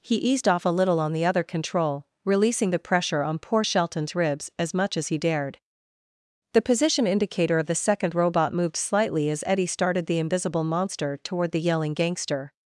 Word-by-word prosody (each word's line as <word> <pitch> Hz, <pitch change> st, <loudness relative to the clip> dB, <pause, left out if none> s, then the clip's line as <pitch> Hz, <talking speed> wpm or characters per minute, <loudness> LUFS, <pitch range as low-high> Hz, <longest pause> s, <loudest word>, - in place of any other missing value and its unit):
He 235 Hz, -, 0 dB
eased 250 Hz, +2 st, +1 dB
off 180 Hz, -2 st, +3 dB
a 175 Hz, -2 st, +2 dB
little 185 Hz, -2 st, +3 dB
on 155 Hz, 0 st, -1 dB
the 160 Hz, +1 st, -1 dB
other 180 Hz, -1 st, +2 dB
control, 160 Hz, -4 st, -3 dB, 0.2 s
releasing 210 Hz, +1 st, +2 dB
the 175 Hz, -, +1 dB
pressure 180 Hz, -4 st, 0 dB
on 155 Hz, +2 st, -3 dB
poor 220 Hz, +6 st, 0 dB
Shelton's 170 Hz, -7 st, -1 dB
ribs 150 Hz, -5 st, -1 dB
as 170 Hz, -1 st, -3 dB
much 190 Hz, 0 st, -1 dB
as 155 Hz, -2 st, -2 dB
he 160 Hz, -, -1 dB
dared. 145 Hz, -4 st, -2 dB, 0.9 s
The 230 Hz, -, +6 dB
position 270 Hz, +2 st, +3 dB
indicator 180 Hz, -4 st, +1 dB
of 160 Hz, -, -1 dB
the 170 Hz, -, -1 dB
second 185 Hz, 0 st, 0 dB
robot 170 Hz, -2 st, +2 dB
moved 175 Hz, -2 st, -1 dB
slightly 200 Hz, -8 st, +1 dB
as 150 Hz, 0 st, -3 dB
Eddie 190 Hz, -1 st, +1 dB
started 180 Hz, 0 st, -1 dB
the 170 Hz, -1 st, 0 dB
invisible 170 Hz, 0 st, -1 dB
monster 160 Hz, -4 st, -2 dB
toward 175 Hz, -1 st, -3 dB
the 165 Hz, -1 st, -1 dB
yelling 160 Hz, -2 st, 0 dB
gangster. 150 Hz, -4 st, -3 dB
175 Hz, 190 wpm, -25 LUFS, 160-190 Hz, 0.9 s, The